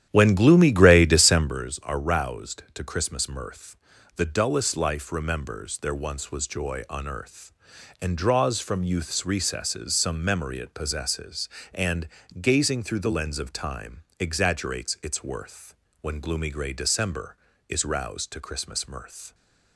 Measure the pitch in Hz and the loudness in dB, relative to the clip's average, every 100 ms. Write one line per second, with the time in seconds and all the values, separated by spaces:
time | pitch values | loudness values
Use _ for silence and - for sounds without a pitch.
0 | _ 107 107 95 123 175 165 98 92 87 | _ 6 6 8 8 10 8 10 12 12
1 | 82 78 - 85 73 65 62 - - 71 | 8 6 6 6 2 -4 -8 -12 -6 -4
2 | 76 82 65 57 55 - - - - 85 | -2 -2 -2 -8 -12 -16 -14 -12 -8 -6
3 | - 69 - 67 55 - - - _ - | -6 -6 -6 -8 -12 -14 -20 -20 _ -20
4 | _ - 82 78 110 - - 78 78 73 | _ -4 -2 0 0 0 -2 -2 -2 -2
5 | - 82 78 82 64 53 53 - 73 71 | -6 -6 -4 -4 -6 -12 -12 -8 -6 -4
6 | 73 71 - 71 - 71 71 65 58 71 | -6 -8 -10 -8 -8 -6 -6 -8 -8 -10
7 | 69 60 50 - - _ _ - - - | -8 -10 -12 -20 -20 _ _ -20 -20 -8
8 | 92 82 98 127 131 113 - 98 90 90 | -4 0 2 2 2 -2 -4 -4 0 -2
9 | 82 - 90 98 - - - - 60 - | -2 -6 -2 -2 -2 -6 -8 -8 -4 -2
10 | 90 80 90 98 69 64 - - 73 73 | -2 -2 -2 -2 -4 -8 -10 -8 -6 -6
11 | 65 - - - - - - 92 90 85 | -6 -8 -10 -10 -10 -12 -14 -4 -2 -2
12 | 82 - _ 90 107 135 143 127 110 110 | -6 -14 _ -2 2 2 2 -2 -4 -2
13 | 113 82 78 76 64 - 80 62 55 60 | -2 -2 -4 -6 -8 -8 -8 -8 -14 -18
14 | _ _ 98 80 92 80 65 64 60 - | _ _ -6 0 -2 -2 -6 -8 -8 -8
15 | 78 - 67 62 - - - _ _ _ | -6 -8 -8 -10 -12 -20 -20 _ _ _
16 | 78 76 73 82 78 71 69 65 - - | -8 -6 -4 -4 -4 -6 -8 -4 -4 -2
17 | 107 71 - _ _ _ _ - 73 73 | -2 -6 -12 _ _ _ _ -4 -2 -4
18 | 60 50 - - - 67 - - - 67 | -6 -10 -10 -12 -10 -10 -8 -8 -8 -12
19 | - - - _ _ _ _ | -16 -20 -20 _ _ _ _